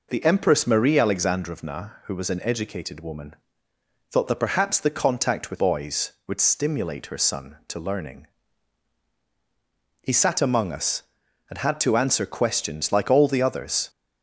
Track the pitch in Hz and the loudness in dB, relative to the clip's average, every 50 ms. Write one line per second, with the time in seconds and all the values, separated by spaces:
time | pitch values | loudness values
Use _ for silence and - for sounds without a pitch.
0 | _ _ 127 113 - 156 190 196 - 190 151 - - 123 117 110 113 139 156 151 | _ _ -6 2 4 4 4 4 6 4 4 4 4 4 4 4 6 4 4 4
1 | 120 107 101 90 107 95 90 92 85 82 85 - - 78 71 80 95 107 - - | 4 4 2 2 2 0 0 0 -2 -6 -8 -8 -8 -8 -6 -8 -8 -10 -14 -16
2 | _ - 98 90 90 92 92 87 - 113 120 117 110 - - 92 82 - 78 78 | _ -6 -4 -4 -2 -2 -4 -2 -2 -2 -2 -2 -4 -6 -6 -8 -8 -8 -12 -10
3 | 80 82 76 76 73 76 76 _ _ _ _ _ _ _ _ _ _ _ _ _ | -10 -8 -8 -8 -10 -12 -16 _ _ _ _ _ _ _ _ _ _ _ _ _
4 | _ _ - 131 - - 120 - 113 107 - 185 196 196 - - - 151 - - | _ _ 0 0 2 2 0 0 0 0 2 0 0 0 0 0 0 -2 -2 2
5 | - 139 123 120 - 131 110 - - - 95 - 95 92 82 73 73 76 - - | 0 0 2 2 0 0 0 -2 -4 -10 -2 0 2 2 2 0 -4 -6 -6 -6
6 | - - _ _ _ - 98 - - - - - 147 156 156 127 95 82 73 69 | -6 -6 _ _ _ -6 -2 0 0 0 0 0 0 -2 0 -2 -2 -4 -6 -8
7 | - - 73 69 - - - 71 65 67 73 - _ - - 82 80 95 101 98 | -8 -10 -4 -2 -2 -2 -2 -4 -10 -12 -18 -20 _ -12 -10 -6 -4 -4 -4 -4
8 | 80 67 65 - - _ _ _ _ _ _ _ _ _ _ _ _ _ _ _ | -6 -8 -12 -16 -20 _ _ _ _ _ _ _ _ _ _ _ _ _ _ _
9 | _ _ _ _ _ _ _ _ _ _ _ _ _ _ _ _ _ _ _ _ | _ _ _ _ _ _ _ _ _ _ _ _ _ _ _ _ _ _ _ _
10 | _ - 123 - - 185 165 - 147 127 127 117 104 90 73 73 - - - - | _ -2 0 2 2 0 2 2 0 2 2 2 0 0 -4 -4 -4 -4 -4 -6
11 | _ _ _ _ _ _ _ _ _ _ - - - 143 147 143 - 131 110 113 | _ _ _ _ _ _ _ _ _ _ -12 -4 -2 -4 -2 0 0 2 2 2
12 | 131 135 - - 104 - - - 123 113 - - - - 76 78 - - 101 104 | 2 2 0 -2 -2 -6 0 0 0 0 0 -4 -4 -6 -6 -6 -4 0 2 0
13 | 101 - 127 143 147 135 135 127 127 131 - - 67 - - - - - _ _ | 4 4 6 6 6 4 4 0 0 0 -2 -4 -8 -4 -4 -4 -4 -6 _ _
14 | _ _ _ _ | _ _ _ _